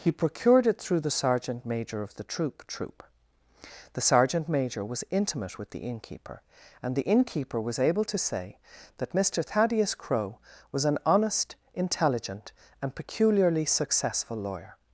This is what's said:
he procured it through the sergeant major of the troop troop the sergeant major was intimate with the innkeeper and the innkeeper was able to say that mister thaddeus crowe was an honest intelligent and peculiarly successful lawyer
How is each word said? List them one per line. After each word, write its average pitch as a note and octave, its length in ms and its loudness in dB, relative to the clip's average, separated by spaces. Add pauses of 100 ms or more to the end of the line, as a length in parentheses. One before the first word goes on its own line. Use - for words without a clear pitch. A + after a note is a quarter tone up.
he E3 100 2
procured A#3+ 540 4
it A3 160 2
through E3+ 200 0
the D3+ 100 -2
sergeant B2 520 0
major A2+ 380 -4
of G2+ 140 -10
the - 80 -10
troop - 420 -6
troop - 380 -10 (920)
the B2+ 80 -6
sergeant C#3+ 480 4
major C3 340 -2
was A#2 280 -6
intimate D#3+ 480 -2
with G#2 140 -10
the - 80 -8
innkeeper - 640 -10 (400)
and B2+ 140 -4
the C3+ 100 0
innkeeper F3+ 560 2
was A2+ 200 -2
able E3+ 260 2
to - 140 -4
say F#2+ 400 -4 (400)
that - 160 -4
mister F#3 260 2
thaddeus G#3+ 560 2
crowe A2 460 -4 (320)
was C#3 120 -2
an D3 220 2
honest G3+ 480 0 (200)
intelligent C3 760 -2 (320)
and C3+ 100 -4
peculiarly F#3 760 2
successful - 720 -2
lawyer F#2+ 380 -6 (180)